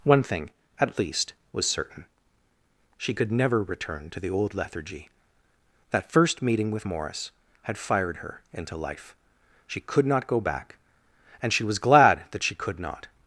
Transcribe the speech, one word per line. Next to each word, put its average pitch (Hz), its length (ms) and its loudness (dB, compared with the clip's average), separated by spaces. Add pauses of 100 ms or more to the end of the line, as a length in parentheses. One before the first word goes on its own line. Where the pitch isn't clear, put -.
One 143 200 6
thing 80 260 -6 (300)
at - 180 2
least - 360 -2 (200)
was 92 160 -2
certain. - 360 -6 (920)
She - 160 -6
could 110 180 -2
never 120 300 2
return 80 480 -6
to - 100 -10
the 90 100 -4
old 98 260 -2
lethargy. 78 560 -8 (800)
That - 200 -2
first 165 300 4
meeting 110 300 2
with 107 160 -6
Morris 78 460 -6 (320)
had 107 140 -6
fired 92 400 0
her - 240 -14 (120)
into - 240 -8
life. 73 380 -10 (520)
She - 140 -8
could - 240 2
not 135 220 0
go 120 120 0
back 82 380 -4 (640)
and 117 120 -2
she - 100 0
was 104 160 -2
glad 123 540 8
that - 120 -6
she - 120 -4
could - 240 -6
not.... - 280 -10 (180)